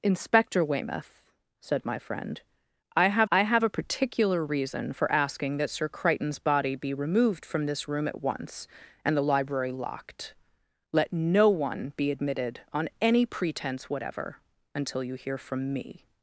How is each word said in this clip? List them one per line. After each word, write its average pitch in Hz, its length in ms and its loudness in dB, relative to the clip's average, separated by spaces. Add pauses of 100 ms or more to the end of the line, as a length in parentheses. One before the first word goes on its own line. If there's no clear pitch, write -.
"Inspector 196 600 4
Weymouth," - 640 -6 (300)
said - 260 -2
my 117 140 -4
friend, - 420 -8 (540)
"I 180 140 6
have 214 220 2
I 190 140 6
have 220 200 2
a 220 160 0
particular 196 680 0
reason 139 480 -2
for - 200 0
asking 143 460 0
that 147 120 0
Sir - 180 -4
Crichton's 151 520 -2
body 139 340 0
be 135 180 -6
removed 175 540 0
from 151 200 -2
this 147 220 -4
room 147 200 -2
at - 120 -6
once - 460 -6 (380)
and 156 120 2
the 143 60 4
library 139 480 0
locked. - 640 -10 (580)
Let 156 200 2
no 175 380 6
one 143 460 -2
be 143 140 0
admitted 135 520 -4 (100)
on 160 160 -2 (120)
any 233 260 4
pretense 147 640 -4
whatever - 500 -6 (360)
until 135 300 -4
you 127 100 -6
hear 135 240 -6
from 131 340 -4
me." - 340 -8 (180)